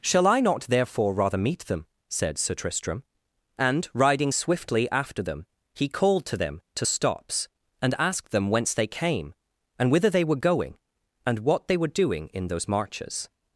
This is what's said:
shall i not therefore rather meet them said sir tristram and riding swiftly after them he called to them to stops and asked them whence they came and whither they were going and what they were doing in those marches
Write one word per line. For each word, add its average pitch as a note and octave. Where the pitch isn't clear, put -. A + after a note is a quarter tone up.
shall F3+
i A#3
not F#3+
therefore A#2+
rather G2
meet A#2
them E2
said D#2
sir -
tristram -
and C3+
riding C#3
swiftly A#2+
after C3+
them D#2+
he C#3+
called F#3+
to G#2
them D#2+
to -
stops -
and B2+
asked F3+
them G2
whence A2+
they A2
came G#2+
and B2
whither F3
they F3+
were D#3
going B2+
and A#2+
what C3+
they F#3
were E3
doing A2
in F#2
those E2+
marches -